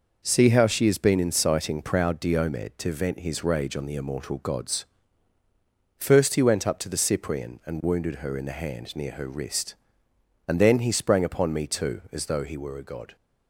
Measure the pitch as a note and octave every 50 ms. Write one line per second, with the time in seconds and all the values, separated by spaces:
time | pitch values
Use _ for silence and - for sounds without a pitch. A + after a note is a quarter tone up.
0 | _ _ _ _ _ - - - B2 A#2+ A2+ B2 A#2 G#2+ - - A#2 G#2+ F#2 -
1 | - G#2 G2 F#2 F2 F2 - - - E2+ D#2 D#2+ - - D#2 D2+ - - - F2+
2 | F2 E2+ E2+ D#2 - E2+ E2 D#2+ E2 E2 C#2 A#1 G#1 - _ - - F2+ D#2+ D2
3 | F#2 F2+ - - E2+ E2+ D2 - - E2+ E2+ D2+ C#2 C2+ - D2 C#2 C#2+ D2 C#2+
4 | C2+ C#2 C2+ C2+ - - C#2+ C2+ _ - C#2+ B1 A#1 - - - - _ _ _
5 | _ _ _ _ _ _ _ _ _ _ _ _ _ _ _ _ _ _ _ _
6 | - - C#3 C#3 C#3 - - D3+ C3 A#2+ A2 F#2+ - G#2 - - - G2 F#2 -
7 | - - G#2+ F#2 - - D#2 C2+ A#1+ A#1 B1 - _ D#2 E2 D#2+ D#2 F2 F2 F2
8 | D#2+ E2 C#2+ C2+ D2 C#2 C2+ C2+ C2+ C#2 C2+ C#2+ E2 D2+ B1+ A#1 B1 B1+ - D2+
9 | D2 C2+ - D2 C#2 C2 C2 D2 C2+ A1 - - - - - _ _ _ _ _
10 | _ _ _ _ _ _ _ _ _ - E2+ E2+ G#2 A2 A#2+ B2 A#2+ A#2+ G#2 -
11 | - - G#2 F#2 F2+ E2 - - F#2 E2 D2+ D#2 D2+ - - - - C#2+ A1+ -
12 | - - - D#2 - - D#2+ D2 C#2 D2+ D#2+ C#2+ C#2+ C#2 C2+ C#2 C2+ - - A#1+
13 | A#1 - - _ _ _ _ _ _